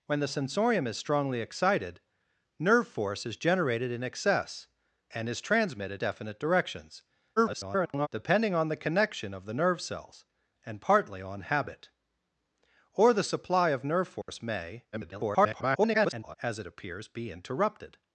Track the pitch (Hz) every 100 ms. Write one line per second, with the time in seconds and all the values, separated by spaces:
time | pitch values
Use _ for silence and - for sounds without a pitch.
0 | - 147 139 - 135 - 233 214 127 101
1 | - 147 139 123 110 - 185 190 90 90
2 | _ _ _ _ _ _ 165 240 - -
3 | 101 101 120 104 160 185 147 117 123 117
4 | 123 - 202 160 - - - _ _ _
5 | _ 117 113 117 - 226 208 113 98 98
6 | 113 - 107 104 151 180 - - 80 -
7 | _ _ _ - 226 - 95 101 175 139
8 | 147 113 - 196 220 170 156 156 156 175
9 | 214 - 104 95 98 117 175 165 - 90
10 | - - _ _ _ _ - 107 - 202
11 | 160 95 95 101 92 147 101 - - _
12 | _ _ _ _ _ _ _ _ _ -
13 | 226 208 - 156 - 185 175 135 139 175
14 | 180 - - - 117 104 85 113 _ 110
15 | 104 101 110 104 202 - 127 135 226 214
16 | 202 117 - - 123 107 87 - 98 87
17 | 110 117 117 85 - 131 208 214 76 _
18 | _